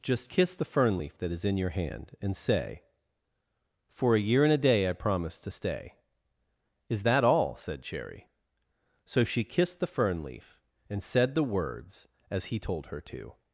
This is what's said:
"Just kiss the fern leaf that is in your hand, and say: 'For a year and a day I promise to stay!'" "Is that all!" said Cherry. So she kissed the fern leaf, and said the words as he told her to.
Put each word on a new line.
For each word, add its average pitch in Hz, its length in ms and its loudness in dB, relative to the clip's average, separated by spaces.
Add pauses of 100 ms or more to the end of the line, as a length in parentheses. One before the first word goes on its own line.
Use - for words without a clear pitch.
"Just - 280 -2
kiss 180 240 2
the - 120 -4
fern 117 320 4
leaf 76 220 -6
that 87 140 -2
is 87 120 -4
in 98 140 2
your 92 120 0
hand, 78 520 -4
and 98 140 -2
say: 69 480 -2 (1040)
'For 120 280 2
a 107 40 4
year 117 240 4
and 151 100 6
a 147 40 2
day 117 300 4
I 90 60 0
promise 87 480 -2
to 98 100 -8
stay!'" - 460 -6 (920)
"Is 107 140 -2
that 123 200 4
all!" 120 320 2
said 71 260 -10
Cherry. 55 480 -12 (760)
So - 180 0
she 113 200 -2
kissed - 360 -2
the 175 80 -2
fern 92 360 -2
leaf, - 380 -16 (280)
and 101 140 -6
said 131 320 0
the 156 100 2
words 85 640 -4 (220)
as 95 160 -4
he 113 120 -4
told 82 280 -4
her - 160 -10
to. 58 320 -12 (200)